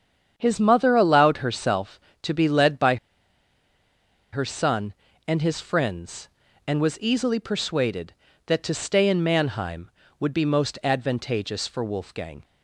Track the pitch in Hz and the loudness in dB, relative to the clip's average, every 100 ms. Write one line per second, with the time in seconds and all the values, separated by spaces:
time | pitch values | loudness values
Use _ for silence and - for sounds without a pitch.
0 | _ _ _ _ 240 220 214 240 262 240 | _ _ _ _ -2 2 4 4 6 4
1 | 180 147 151 147 131 - 123 98 101 - | 6 6 6 4 -4 -2 -2 -2 -4 -16
2 | _ _ - 156 156 147 147 143 135 127 | _ _ -6 0 2 4 4 4 0 0
3 | _ _ _ _ _ _ _ _ _ _ | _ _ _ _ _ _ _ _ _ _
4 | _ _ _ 139 131 - 156 113 104 - | _ _ _ -8 -6 -2 -2 0 -4 -12
5 | _ _ - 160 165 156 - 170 123 87 | _ _ -4 0 0 -4 -4 -2 -2 -4
6 | 85 - - _ _ _ - 147 151 - | -12 -18 -20 _ _ _ -4 0 0 -2
7 | 220 247 254 226 - 208 - 156 123 92 | -2 0 0 -2 -4 -6 -4 -2 -2 -4
8 | 85 _ _ _ - 160 - 160 - 202 | -12 _ _ _ -4 -4 -2 -8 0 2
9 | 196 180 165 165 147 113 87 82 90 _ | 2 0 0 0 0 -4 -8 -8 -16 _
10 | _ _ 147 151 147 147 139 - 139 131 | _ _ -4 -2 0 0 -2 -4 -2 -2
11 | 131 123 - 113 101 104 - - 110 101 | -2 -4 -2 -4 -4 -8 -8 -6 -4 -6
12 | 90 - 82 73 - _ | -8 -12 -12 -14 -20 _